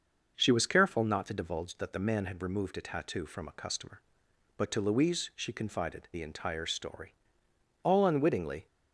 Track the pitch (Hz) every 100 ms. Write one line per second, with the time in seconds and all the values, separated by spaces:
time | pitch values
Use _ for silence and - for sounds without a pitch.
0 | _ _ _ - - 117 - 185 196 -
1 | 110 101 - 101 85 82 87 - 98 90
2 | 101 107 95 90 90 101 95 - - 85
3 | - - 80 - 76 - - - - -
4 | _ _ _ _ _ - 104 113 101 113
5 | 165 175 - - - - 107 - 85 80
6 | - 87 78 - 92 80 82 - - -
7 | 80 _ _ _ _ _ _ _ 165 196
8 | 196 147 151 104 78 71 - _ _